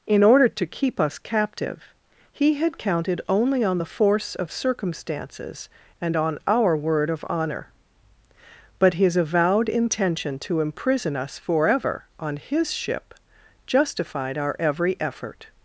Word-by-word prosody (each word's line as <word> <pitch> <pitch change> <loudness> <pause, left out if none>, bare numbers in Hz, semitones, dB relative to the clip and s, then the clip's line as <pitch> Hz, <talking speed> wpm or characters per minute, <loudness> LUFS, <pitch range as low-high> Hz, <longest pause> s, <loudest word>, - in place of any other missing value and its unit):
In 205 -1 +5
order 245 +5 +9
to 200 -5 -3
keep 260 - -3
us 150 -2 0
captive, 210 -1 -3 0.4
he 295 +1 +3
had 330 +3 -1
counted 180 -2 -1
only 240 +6 +2
on 185 -2 +1
the 170 - -2
force 210 +4 +1
of 180 -4 -5
circumstances 210 -10 -5 0.3
and 165 -1 -1
on 155 -1 0
our 205 -5 +4
word 155 0 0
of 160 -1 -4
honor. 160 -2 -3 1.1
But 185 -2 +5
his 185 -1 +3
avowed 175 +6 +3
intention 190 -11 0
to 170 -1 -2
imprison 160 - -1
us 135 +1 -6
forever 165 - +1
on 150 -2 -4
his 305 - -2
ship - - -4 0.5
justified 155 - -1
our 145 0 -2
every 170 +4 0
effort. - - -7
180 Hz, 140 wpm, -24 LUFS, 160-225 Hz, 1.1 s, order